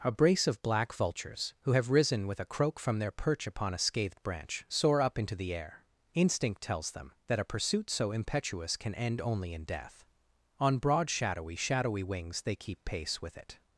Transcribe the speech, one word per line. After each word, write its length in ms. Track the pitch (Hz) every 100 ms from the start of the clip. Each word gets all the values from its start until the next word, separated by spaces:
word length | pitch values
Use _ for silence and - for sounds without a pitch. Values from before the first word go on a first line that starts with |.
A 80 | 131
brace 360 | 113 160 185 -
of 160 | 113
black 300 | 113 107 117
vultures, 600 | - 92 - 92 104 - -
who 120 | -
have 200 | 131 120
risen 380 | 139 151 117 98
with 100 | 98
a 60 |
croak 340 | 92 - 147 -
from 220 | - 107
their 100 | 107
perch 380 | - - 151 -
upon 260 | - 101
a 40 | 90
scathed 440 | - 120 98 -
branch, 400 | - 85 - - -
soar 320 | - 156 143
up 180 | 131 -
into 160 | 104
the 180 | 95 90
air. 300 | 85 76 - _ _ _
Instinct 460 | 165 180 - 123 98
tells 320 | - 87 -
them, 200 | - 67 _ -
that 140 | 110
a 40 |
pursuit 460 | 98 110 - 208 214
so 220 | - 107
impetuous 640 | 110 107 147 - 92 82 -
can 180 | 110
end 260 | 95 120 117
only 320 | 117 107 90
in 120 | 82
death. 400 | 78 82 - - - _ _ _ _ _
On 180 | 139 131
broad 320 | 143 151 165
shadowy 460 | - 110 87 82 87
shadowy 480 | - 131 120 101
wings 380 | 95 95 85 -
they 120 | -
keep 300 | 104 - 90
pace 360 | - 87 78 -
with 160 | - -
it. 220 | - - _